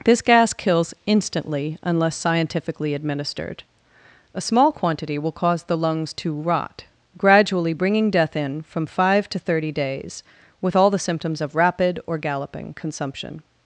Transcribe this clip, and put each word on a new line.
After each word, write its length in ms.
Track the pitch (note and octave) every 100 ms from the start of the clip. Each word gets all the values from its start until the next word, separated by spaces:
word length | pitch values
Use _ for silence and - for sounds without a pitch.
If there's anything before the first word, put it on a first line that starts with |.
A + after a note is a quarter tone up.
This 200 | - A3+
gas 280 | - A#3 A3+
kills 440 | - G3+ E3+ E3+ -
instantly 720 | - G#3+ - E3 - D3 D3+ D#3
unless 320 | F3 E3 E3
scientifically 800 | - E3+ E3 D#3 E3 - - D3+
administered. 680 | C#3+ D3+ C#3+ D3 - E2+ - _ _ _ _ - _ _
A 80 | -
small 300 | - A3+ D4
quantity 480 | - F3 D#3 D3+ D3
will 120 | D#3+
cause 320 | - F3 E3+
the 140 | - E3
lungs 340 | D#3+ D#3+ D#3
to 180 | - E3+
"rot" 520 | D3 D#3+ D#3+ - - - _ _ -
gradually 540 | G3 G3 G#3 F#3 E3
bringing 360 | D#3 F#3 G#3+ A3
death 260 | F3+ D#3+
in 280 | - C#3+ D3
from 240 | - E3+ D#3
five 420 | - F#3 G3+ G3+
to 80 | F#3
thirty 340 | - E3 D#3
days 520 | D3 C3+ C3+ - - _ _ _ _
with 160 | F#3
all 140 | F#3 G3
the 80 | F#3+
symptoms 420 | - E3 E3 D#3
of 160 | D3+
rapid 440 | D3+ F3 F3 F3+ E3+ -
or 100 | D#3+
"galloping" 560 | D3+ C#3 C#3 D#3 D#3+
consumption. 680 | D#3 D#3+ - C#3 - A#2+ D#3 _ _